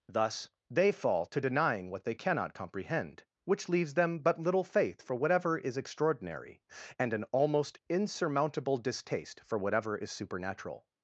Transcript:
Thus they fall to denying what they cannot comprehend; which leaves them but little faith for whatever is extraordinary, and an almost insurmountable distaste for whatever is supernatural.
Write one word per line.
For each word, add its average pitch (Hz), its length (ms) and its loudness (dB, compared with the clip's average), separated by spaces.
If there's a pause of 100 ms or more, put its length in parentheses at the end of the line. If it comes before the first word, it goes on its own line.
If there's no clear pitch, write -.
Thus 110 400 0 (200)
they 180 220 6
fall 98 340 2
to - 160 -2
denying 127 500 0
what 95 140 -6
they 117 100 -2
cannot 117 400 -2
comprehend; 95 720 -6 (220)
which 202 220 0
leaves 175 280 0
them 170 240 2
but 160 180 2
little 180 260 2
faith 156 380 0
for - 140 -4
whatever 165 420 2
is 135 180 -6
extraordinary, 135 840 -4 (380)
and 123 140 0
an 107 180 -2
almost 147 480 2 (100)
insurmountable 151 880 0
distaste 113 680 -4
for 113 120 -2
whatever 104 400 0
is 101 140 -6
supernatural. 92 760 -8 (160)